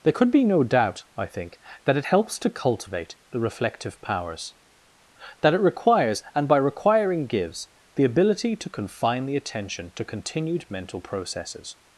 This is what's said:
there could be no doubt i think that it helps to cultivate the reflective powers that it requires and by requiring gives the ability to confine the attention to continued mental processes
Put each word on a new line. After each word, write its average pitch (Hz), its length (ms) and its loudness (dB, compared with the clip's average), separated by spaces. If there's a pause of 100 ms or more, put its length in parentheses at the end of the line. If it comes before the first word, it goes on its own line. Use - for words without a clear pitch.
there 160 100 4
could 247 180 4
be 277 120 6
no 190 200 4
doubt 113 400 2 (120)
i 98 120 -4
think - 320 -10 (260)
that 135 120 2
it 135 80 -4
helps 208 380 0
to 240 100 0
cultivate 98 680 -4 (160)
the 120 80 -4
reflective 113 600 -4
powers 87 540 -6 (840)
that 151 140 4
it 196 60 0
requires 180 640 2 (120)
and 147 120 0
by 143 120 6
requiring 180 680 2
gives 90 400 -4 (300)
the 139 80 4
ability 202 500 2
to - 160 -10
confine 117 560 -2
the 139 80 -4
attention 98 640 -6
to 113 80 -6
continued 160 680 -6
mental 92 300 -8
processes - 800 -10 (180)